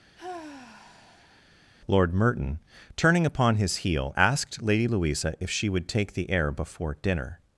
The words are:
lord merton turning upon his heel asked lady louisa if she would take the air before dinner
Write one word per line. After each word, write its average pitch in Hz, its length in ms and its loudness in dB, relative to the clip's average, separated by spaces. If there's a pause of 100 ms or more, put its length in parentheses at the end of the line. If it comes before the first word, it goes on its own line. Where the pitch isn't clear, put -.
(1900)
lord 92 260 4
merton 78 460 0 (360)
turning 170 300 4
upon 117 320 2
his 101 220 0
heel 71 360 -2
asked 117 480 0
lady 110 240 2
louisa 82 540 0
if 92 100 -6
she - 200 -4
would 95 180 -2
take 104 260 -4
the - 180 -6
air 80 200 2
before 78 500 -6
dinner 85 380 -2 (180)